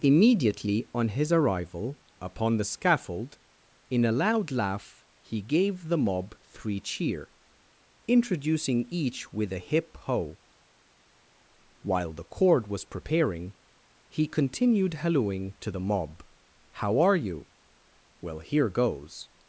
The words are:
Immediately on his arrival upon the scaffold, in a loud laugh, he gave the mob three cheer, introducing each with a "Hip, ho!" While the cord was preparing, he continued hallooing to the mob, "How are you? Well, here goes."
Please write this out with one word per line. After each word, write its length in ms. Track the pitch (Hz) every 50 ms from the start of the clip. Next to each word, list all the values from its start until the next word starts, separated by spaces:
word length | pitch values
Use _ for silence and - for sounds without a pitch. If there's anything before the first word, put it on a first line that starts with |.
| -
Immediately 840 | 139 139 160 208 240 254 185 135 107 104 - - 104 101 110 - - -
on 140 | 120 117 110
his 220 | 98 127 151 151
arrival 640 | 170 165 151 113 95 87 87 82 - 85 98 127 143 _ _ _ _ _
upon 380 | - 95 - - 113 113 113
the 60 | 107 104
scaffold, 760 | - - - - 180 165 - - - 87 90 117 139 - _ _ _ _ _ _ _ _ _ _ _
in 140 | 131 120 117
a 80 | 113
loud 400 | 113 127 170 208 233 226 190 143
laugh, 540 | 135 120 104 95 98 101 - - - - _ _ _ _
he 200 | _ - - 107
gave 480 | 101 113 143 170 190 202 190 180 175 156
the 80 | 170
mob 380 | 160 123 101 92 92 92 107 - _ _
three 360 | _ - - - 110 101 98
cheer, 520 | - - - - 180 135 95 76 73 _ _ _ _ _ _ _ _ _ _ _ _ _ _ _ _
introducing 760 | - 247 240 233 - 185 147 139 156 160 147 - - 123 117 120 -
each 420 | 170 175 151 123 - - - -
with 220 | - 104 107 95 95
a 60 | 90
"Hip, 380 | - - 147 165 165 - - -
ho!" 380 | - - 131 107 85 73 80 _ _ _ _ _ _ _ _ _ _ _ _ _ _ _ _ _ _ _ _ _ _ _ _ _ _ _ _ _ -
While 300 | 101 95 90 87 82 80
the 100 | 78 -
cord 440 | _ - - 190 185 170 127 107
was 180 | 101 101 98 -
preparing, 680 | _ - - - - 156 170 156 110 87 82 87 95 - _ _ _ _ _ _ _ _ _ _
he 200 | _ - - 156
continued 680 | 147 - 156 143 135 - - 247 247 226 202 190 185 160
hallooing 580 | 143 143 170 170 143 110 101 95 95 95 95 - _
to 100 | - 107
the 100 | 90 92
mob, 440 | 92 98 104 95 82 76 78 - - _ _ _ _ _ _ _ _ _
"How 260 | _ - 107 101 107 131
are 160 | 165 196 196
you? 300 | 175 123 98 85 73 - _ _ _ _ _ _ _ _ _ _ _ _ _ _ _
Well, 180 | - 87 80 78
here 300 | 80 - 143 151 135 104
goes." 600 | 87 120 123 113 78 69 73 78 - - - _ _ _ _